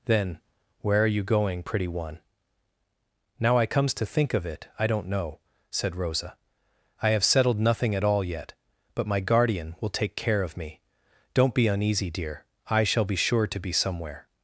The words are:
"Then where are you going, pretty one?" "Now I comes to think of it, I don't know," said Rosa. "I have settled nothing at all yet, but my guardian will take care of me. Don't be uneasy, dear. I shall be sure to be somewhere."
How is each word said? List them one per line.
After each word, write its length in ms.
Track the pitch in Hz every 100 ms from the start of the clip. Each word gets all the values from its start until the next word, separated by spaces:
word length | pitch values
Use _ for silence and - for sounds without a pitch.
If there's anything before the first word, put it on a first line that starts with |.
"Then 340 | - 110 95 85 _ _ _ _
where 220 | 104 104
are 40 | 110
you 160 | 104
going, 380 | 98 110 101 90
pretty 260 | 85 104 90
one?" 320 | 85 78 80 _ _ _ _ _ _ _ _ _ _ _ _
"Now 180 | 117 123
I 80 |
comes 280 | 117 143 139
to 100 | -
think 280 | 107 - 143
of 120 | 110
it, 220 | 85 78 - -
I 100 | 110
don't 200 | 107 90
know," 320 | 101 82 73 _ _ _
said 260 | - 98 85
Rosa. 420 | 87 78 80 - _ _ _ _ _ _
"I 80 | 110
have 140 | 107
settled 360 | - 135 123 107
nothing 340 | 110 117 117
at 100 | 101
all 200 | 104 104
yet, 300 | 92 80 - _ _ _ _ -
but 120 | 104
my 120 | 101
guardian 560 | 92 117 120 92 80 82
will 80 | 104
take 260 | - 107 -
care 260 | - 104
of 140 | 90 -
me. 240 | 80 - _ _ _ _ _
Don't 200 | - 127
be 140 | 123 113
uneasy, 420 | 101 104 101 92
dear. 360 | 82 78 76 _ _ -
I 160 | 110
shall 200 | 110 -
be 120 | 101 98
sure 300 | - 117 107
to 120 | 95
be 120 | 87
somewhere." 560 | - 98 87 80 73 _ _